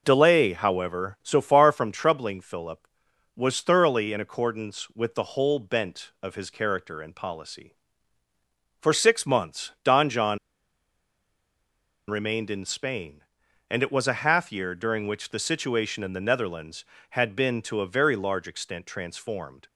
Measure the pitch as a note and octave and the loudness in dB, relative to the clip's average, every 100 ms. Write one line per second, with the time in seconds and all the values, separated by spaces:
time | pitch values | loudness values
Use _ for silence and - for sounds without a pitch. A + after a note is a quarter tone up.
0 | - C3+ D#3+ E3+ A2+ F2 G#2 F2+ F2+ F2+ | 4 6 8 6 4 2 0 2 -2 -4
1 | F#2+ - - D3 - C#3+ D3 - A2+ - | -8 -10 0 0 6 8 8 6 -6 0
2 | D#3 D3 A2+ F#2+ - F2 E2 D#2+ _ _ | 0 0 -4 -8 -10 -10 -8 -12 _ _
3 | _ _ _ - B2+ - - F3+ E3+ A#2+ | _ _ _ -2 -2 0 2 4 4 2
4 | G#2+ G#2 G#2+ - A#2+ A2 G#2+ - - A2+ | -2 -4 -6 -2 -2 -2 -10 -10 -14 -4
5 | A2+ - - - C#3 D3 G2 A#2+ G2 - | -4 -2 -4 0 0 0 0 -2 -2 -8
6 | - _ F#2+ G2+ F#2+ - G#2+ F#2+ - D#2 | -20 _ -10 -10 -12 -4 -2 -2 -6 -14
7 | D#2 - F#2+ D#2+ D2 - C#2+ _ _ _ | -14 -10 -10 -10 -14 -18 -20 _ _ _
8 | _ _ _ _ _ _ _ _ D#3 D3+ | _ _ _ _ _ _ _ _ 0 4
9 | A3+ A3+ C#3 B2+ E2+ - - _ - C3+ | 4 4 2 0 0 -10 -14 _ 4 4
10 | D3+ A#2+ G#2+ G#2 _ _ _ _ _ _ | 4 0 0 -2 _ _ _ _ _ _
11 | _ _ _ _ _ _ _ _ _ _ | _ _ _ _ _ _ _ _ _ _
12 | - G#2 G#2+ A2+ G#2+ G2+ F#2 - C3 B2 | -8 -4 -2 -4 -4 -8 -6 -8 -6 -8
13 | D#2+ D2 _ _ _ _ _ A#2 C3 C3+ | -10 -18 _ _ _ _ _ -2 0 0
14 | B2+ A#2 D3+ E3+ - G2+ F#2 F2 A2+ A2 | 0 0 2 2 0 -8 -6 -4 -4 -2
15 | G#2 G#2 - G#2+ - D#3+ C#3+ A#2 G#2+ - | -4 -6 -6 -6 -4 -4 0 0 -2 -6
16 | G2 F#2 G#2 B2+ G2+ E2+ D#2+ D#2+ - - | -6 -4 0 0 -2 -8 -12 -18 -20 -20
17 | _ B2+ A#2 G2 C3 A#2+ - G#2+ F#2+ B2+ | _ -2 -2 0 0 -2 -4 -4 -2 2
18 | D3 A2 G2 F#2+ F2 - - F2 - - | 2 2 -2 -2 -6 -14 -10 -12 -10 -10
19 | F2 - - G2+ D2 C2+ - | -10 -10 -8 -8 -10 -16 -20